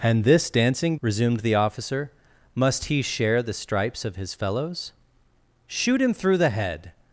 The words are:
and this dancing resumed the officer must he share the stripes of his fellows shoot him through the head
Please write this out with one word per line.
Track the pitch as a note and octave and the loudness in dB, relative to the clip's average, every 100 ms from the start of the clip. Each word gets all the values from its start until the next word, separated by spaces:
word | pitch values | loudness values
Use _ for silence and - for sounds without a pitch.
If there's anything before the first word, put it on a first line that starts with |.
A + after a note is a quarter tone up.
and | A#2 A2+ | 2 2
this | A2 E3 - | 6 4 4
dancing | A#2+ A#2 C3 E3+ D#3 | 0 2 0 -2 0
resumed | A#2 G#2 A#2+ A#2 | -2 0 0 2
the | A2 | 2
officer | G#2 G#2+ - - C3+ C#3+ _ _ _ _ | 2 2 -2 -6 -6 -6 _ _ _ _
must | - C3 - - | 0 0 0 -2
he | D3 | -2
share | B2 - A2 A#2+ | -2 0 2 2
the | A#2 | 0
stripes | - - G2+ G#2+ - | -8 -4 -2 -2 -4
of | A2+ F2+ | -10 -8
his | F#2+ | -10
fellows | - G2 A2 D#3+ F3 - _ _ _ _ _ _ _ _ | -6 -4 -4 -4 -8 -14 _ _ _ _ _ _ _ _
shoot | - - C4 | -4 0 2
him | C4 | 2
through | G#3+ F#3+ F#3 | 2 2 4
the | D#3+ | 4
head | G#2+ G2 D#2 F2 _ _ | 2 -2 -6 -12 _ _